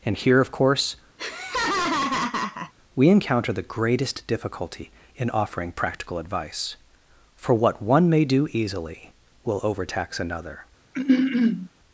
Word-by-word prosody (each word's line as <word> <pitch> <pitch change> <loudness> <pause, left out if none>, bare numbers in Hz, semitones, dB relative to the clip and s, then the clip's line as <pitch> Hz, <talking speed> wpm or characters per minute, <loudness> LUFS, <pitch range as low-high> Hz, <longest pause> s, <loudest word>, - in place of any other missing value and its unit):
And 100 -5 -2
here, 130 +4 +5
of 130 - +2
course, 135 +1 +3 2.0
we 135 +5 +6
encounter 145 - +4
the - - -5
greatest 120 +3 -2
difficulty - - -6 0.3
in 120 -1 -3
offering 90 -5 -3
practical - - -5
advice, - - -5 0.6
for 125 - +2
what 115 0 +2
one 145 +11 +5
may 155 -1 +5
do 135 +2 +2
easily 95 -8 -5 0.3
will - - -2
overtax 95 -5 -3
another. 85 -1 -8
120 Hz, 110 wpm, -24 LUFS, 100-135 Hz, 2.0 s, we